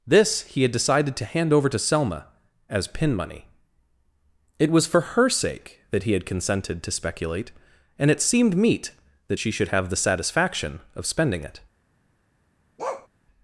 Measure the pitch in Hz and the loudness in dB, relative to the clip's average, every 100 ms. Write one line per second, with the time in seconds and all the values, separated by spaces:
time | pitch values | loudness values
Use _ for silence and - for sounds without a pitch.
0 | - 175 214 - - - 127 117 - 139 | 6 4 4 -2 -4 0 2 2 2 2
1 | 147 127 110 165 165 147 139 107 - 151 | 2 -4 -4 -2 4 4 4 0 0 2
2 | 123 76 - _ _ _ _ 101 - - | 2 -2 -10 _ _ _ _ -2 -2 -2
3 | 156 104 82 76 - _ _ _ _ _ | 0 0 -4 -10 -18 _ _ _ _ _
4 | _ _ _ _ _ _ 151 165 156 170 | _ _ _ _ _ _ 4 4 4 2
5 | - - 254 - 82 69 - - _ 104 | 2 2 2 2 -4 -6 -16 -20 _ -4
6 | 110 95 - 92 - 98 - 85 - - | 0 -2 -2 -4 -2 -4 -4 -8 -6 -6
7 | 82 - 82 85 117 - _ _ _ - | -6 -6 -6 -6 -8 -16 _ _ _ -2
8 | 143 151 - 240 240 175 226 - - _ | 0 2 2 2 2 4 2 0 -6 _
9 | _ _ _ 101 113 - 101 95 92 90 | _ _ _ -4 -4 -2 0 0 -2 -2
10 | - 90 82 165 180 - 76 73 - - | 0 0 -2 -2 -2 -4 -8 -10 -14 -10
11 | - - 160 90 71 - - _ _ _ | -6 -2 -2 -2 -8 -16 -20 _ _ _
12 | _ _ _ _ _ _ _ _ - - | _ _ _ _ _ _ _ _ -8 -8
13 | _ _ _ _ | _ _ _ _